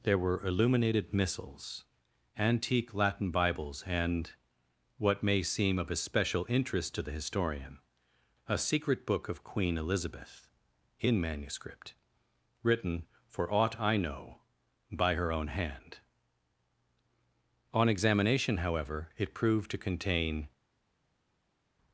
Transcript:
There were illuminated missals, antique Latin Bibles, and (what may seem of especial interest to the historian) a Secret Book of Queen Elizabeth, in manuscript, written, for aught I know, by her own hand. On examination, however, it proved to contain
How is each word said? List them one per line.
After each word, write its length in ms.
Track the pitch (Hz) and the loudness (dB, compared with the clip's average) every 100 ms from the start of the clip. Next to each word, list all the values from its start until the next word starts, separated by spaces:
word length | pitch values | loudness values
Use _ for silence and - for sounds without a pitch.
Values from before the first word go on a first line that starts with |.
There 140 | - 98 | 2 2
were 280 | 90 92 | 2 0
illuminated 680 | 95 90 120 123 113 110 87 | 0 2 4 4 4 2 0
missals, 720 | 101 92 - 69 69 - - - _ _ _ _ | 2 2 0 -12 -14 -14 -14 -16 _ _ _ _
antique 580 | - 107 117 - 123 117 | 0 2 2 0 -2 -2
Latin 360 | 98 101 98 95 | 0 0 0 0
Bibles, 540 | 87 90 85 73 71 | 2 2 0 -6 -8
and 460 | 90 87 85 85 82 - _ _ _ _ _ _ | -4 0 0 0 -4 -14 _ _ _ _ _ _
(what 240 | 104 101 | 0 2
may 220 | 101 101 | 2 2
seem 340 | 87 - 98 92 | 0 0 2 2
of 140 | 85 | 0
especial 560 | 85 - 110 95 92 92 | -4 0 0 2 0 0
interest 460 | 123 131 92 - | -2 0 -2 -2
to 80 | - | -6
the 80 | - | -6
historian) 640 | 76 - 104 85 73 67 69 _ _ _ _ _ _ - | -6 -4 -2 -2 -2 -10 -16 _ _ _ _ _ _ -4
a 100 | 101 | -4
Secret 480 | - 151 147 131 | 0 -2 0 -2
Book 240 | - 95 - | 0 -2 -2
of 140 | 87 | -8
Queen 340 | - - 90 82 | -6 -2 0 0
Elizabeth, 720 | 78 95 82 - - - _ _ _ _ _ _ | 0 -2 -2 -8 -16 -20 _ _ _ _ _ _
in 220 | 117 110 | 2 2
manuscript, 720 | 82 73 71 - - - - _ _ _ _ _ _ _ | 0 -4 -8 -12 -12 -16 -20 _ _ _ _ _ _ _
written, 420 | 117 117 90 82 80 _ _ | 2 2 0 -4 -8 _ _
for 260 | - 85 | -6 0
aught 260 | 104 110 - | 2 0 0
I 160 | 107 | 2
know, 460 | 110 80 69 - - _ _ _ _ _ | 2 0 -4 -12 -20 _ _ _ _ _
by 220 | 92 90 | 0 0
her 180 | 85 85 | 2 0
own 180 | 80 76 | 0 -2
hand. 500 | 78 80 69 - - _ _ _ _ _ _ _ _ _ _ _ _ _ _ _ _ _ | -4 -4 -6 -16 -20 _ _ _ _ _ _ _ _ _ _ _ _ _ _ _ _ _
On 160 | 110 117 | 2 4
examination, 680 | 98 107 104 104 131 - 98 | 4 4 6 4 2 0 0
however, 540 | 90 82 73 78 80 - | 0 -2 -2 -6 -8 -6
it 180 | 98 | -6
proved 340 | - 113 110 - | 0 2 2 0
to 80 | - | -6
contain 680 | 101 87 98 85 80 78 76 _ _ _ _ _ _ _ _ _ _ _ _ _ _ | -4 -2 0 0 0 -2 -6 _ _ _ _ _ _ _ _ _ _ _ _ _ _